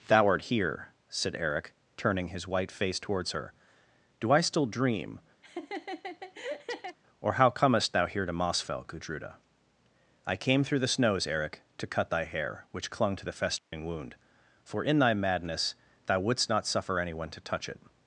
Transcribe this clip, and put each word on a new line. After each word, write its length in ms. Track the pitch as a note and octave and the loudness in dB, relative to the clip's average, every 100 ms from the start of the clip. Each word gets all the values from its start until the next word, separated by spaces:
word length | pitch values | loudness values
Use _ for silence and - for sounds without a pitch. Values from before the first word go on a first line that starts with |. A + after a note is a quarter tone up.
| - | 6
"Thou 180 | G#2+ G#2 | 6 8
art 160 | F2+ | 4
here?" 460 | - A#2 F2 - - _ _ | 2 2 2 -2 -10 _ _
said 260 | - G2 | -4 -4
Eric, 380 | D2 D#2+ D2 - _ _ | -2 0 -2 -4 _ _
turning 340 | - A2+ F#2+ F2+ | -2 0 0 -2
his 180 | F2+ F#2 | -6 -2
white 240 | F#2 F#2 | -2 -2
face 280 | - F#2+ F2+ | -2 -2 -2
towards 340 | - F#2+ F2 | -2 -2 -2
her. 200 | D#2 - _ _ _ _ _ _ _ | -4 -6 _ _ _ _ _ _ _
"Do 120 | A2+ | 4
I 100 | D3+ | 4
still 240 | E3+ E3+ | 4 2
dream, 540 | C3 G#2 C3 G#2 A1 - _ _ - - - G4+ - F4 F#4+ F4 F#4+ - B4 D5 - A#4+ F#4 - _ _ | 0 2 2 0 -4 -12 _ _ -14 -12 -10 -10 -10 -10 -12 -12 -16 -12 -8 -8 -8 -10 -10 -16 _ _
or 140 | G#2 | -4
how 160 | G#2 B2+ | 4 4
comest 420 | - C#3 A2+ - | 6 4 4 2
thou 140 | F#2+ F2 | 0 0
here 200 | G2+ F2+ | -2 -4
to 60 | |
Mosfell, 540 | E2+ F2 - - C2+ - | -2 0 -2 -4 -8 -8
Gudruda?" 500 | E2 - D2+ - - _ _ _ _ _ _ _ _ - | -12 -10 -10 -10 -18 _ _ _ _ _ _ _ _ -6
"I 100 | F#2+ | -2
came 280 | C3+ C3 | 4 4
through 160 | C3+ C#3+ | 4 0
the 80 | A#2+ | 0
snows, 380 | - A#2 F#2+ D2+ | 4 4 2 0
Eric, 360 | D#2 D2+ - _ - | -2 -4 -8 _ -10
to 80 | A2 | -4
cut 260 | - G2+ | -2 0
thy 140 | E2 | -2
hair, 420 | D#2+ E2 C#2 G#1 - | -2 -4 -4 -6 -10
which 180 | F#2+ - | -10 -10
clung 260 | - G#2+ G2 | 0 0 0
to 80 | |
the 80 | F2 | -6
festering 540 | - F#2 - _ D#2+ D#2+ | -4 -2 -4 _ -8 -6
wound, 300 | D#2+ B1+ - _ _ _ _ | -6 -8 -14 _ _ _ _
for 200 | - G#2+ | -6 -2
in 140 | - D3+ | 2 4
thy 160 | B2 | 4
madness 600 | G#2 G2 F2+ E2+ D#2+ - - _ _ - | 4 2 0 -2 -4 -4 -6 _ _ 0
thou 140 | F#2+ | 2
wouldst 280 | G2+ B2 - | 2 0 2
not 180 | G#2+ - | 0 0
suffer 340 | A2 - F2+ | -2 0 -2
anyone 300 | F2 D#2+ D#2+ | -2 -4 -6
to 100 | - | -8
touch 280 | - D#2+ - | -6 -6 -6
it." 120 | - - _ | -12 -16 _